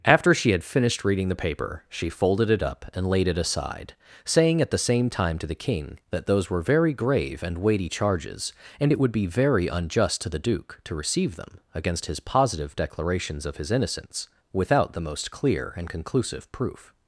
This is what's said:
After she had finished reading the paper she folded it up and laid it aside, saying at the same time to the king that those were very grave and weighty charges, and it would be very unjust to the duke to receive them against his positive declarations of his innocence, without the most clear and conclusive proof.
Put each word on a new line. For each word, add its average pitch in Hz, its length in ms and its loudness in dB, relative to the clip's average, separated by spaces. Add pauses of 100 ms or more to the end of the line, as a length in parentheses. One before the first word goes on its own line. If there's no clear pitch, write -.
After 160 300 6
she - 160 4
had 92 140 2
finished - 420 0
reading 95 240 2
the 90 60 0
paper 78 520 -4
she - 220 -4
folded 98 400 2
it 107 140 2
up - 320 -6
and 90 100 -2
laid 92 220 2
it 82 100 0
aside, - 560 -4 (320)
saying 165 340 4
at 143 120 0
the 92 80 0
same 120 320 2
time 85 260 0
to 80 80 -6
the 78 80 -6
king 76 460 -4 (100)
that - 160 -4
those 101 240 2
were 87 140 -2
very 160 280 2
grave 117 520 -2
and 85 160 -4
weighty 98 280 2
charges, 87 640 -2 (280)
and 147 120 2
it 151 100 2
would 131 120 2
be 104 160 0
very 107 400 2
unjust 87 540 0
to - 80 -6
the 80 100 -4
duke - 460 -2
to 90 100 -6
receive 92 400 -2
them - 240 -16 (160)
against 85 300 -2
his 78 160 -6
positive 92 560 0
declarations 80 680 -4
of 71 120 -6
his 76 140 -6
innocence, - 580 -4 (240)
without 95 400 2
the 87 80 -4
most 76 300 -6
clear 95 440 0
and 87 140 -8
conclusive - 640 -4
proof. - 400 -8 (160)